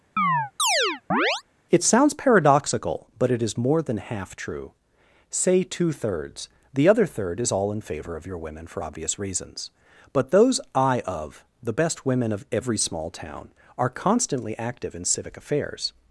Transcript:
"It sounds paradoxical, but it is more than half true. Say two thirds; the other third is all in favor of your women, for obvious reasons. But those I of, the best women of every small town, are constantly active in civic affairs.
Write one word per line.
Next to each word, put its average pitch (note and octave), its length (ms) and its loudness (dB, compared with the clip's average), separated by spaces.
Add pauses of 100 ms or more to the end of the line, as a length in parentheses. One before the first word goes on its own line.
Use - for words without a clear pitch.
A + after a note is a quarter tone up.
(1700)
"It F3 140 4
sounds C#4+ 300 4
paradoxical, C#3+ 920 4 (120)
but B2 100 4
it A#2+ 140 2
is G#2+ 120 -2
more D3 280 0
than A2 140 -4
half G2 380 -8
true. C#2 360 -10 (580)
Say F#3 320 2
two E3+ 300 0
thirds; D#2+ 560 -6 (260)
the C#3 140 4
other A3 180 6
third F2 340 -4
is A#2+ 120 -2
all G2+ 200 0
in G#2+ 80 -4
favor D#2+ 360 -8
of D#2 100 -12
your F#2 140 -8
women, D#2+ 260 -10
for F#2 160 -8
obvious D#2 400 -6
reasons. F#2 520 -8 (420)
But C3 180 2
those A3+ 300 6 (140)
I C3 260 2
of, D#2 420 -8 (180)
the A#2 120 -4
best D#3 320 -2
women B2+ 260 2
of G2+ 220 -4
every A2+ 240 0
small E2 340 -2
town, D2 400 -14 (260)
are B2 120 2
constantly C3+ 680 0
active A2+ 380 -6
in F2 80 -8
civic - 340 -4
affairs. - 560 -4 (180)